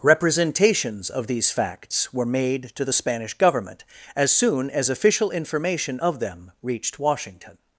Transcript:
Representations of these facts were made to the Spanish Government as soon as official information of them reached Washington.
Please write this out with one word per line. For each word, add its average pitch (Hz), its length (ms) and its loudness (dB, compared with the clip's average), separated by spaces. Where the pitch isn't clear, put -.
Representations 156 1080 2
of 127 160 -4
these 120 240 0
facts - 600 -4
were 123 140 -2
made 127 480 -2
to 139 100 -4
the - 100 -2
Spanish 113 420 -2
Government 123 500 2
as 139 160 2
soon 139 400 2
as 131 200 -2
official 202 420 2
information 160 640 -4
of 156 220 0
them 90 320 -6
reached 120 380 -6
Washington. 113 580 -6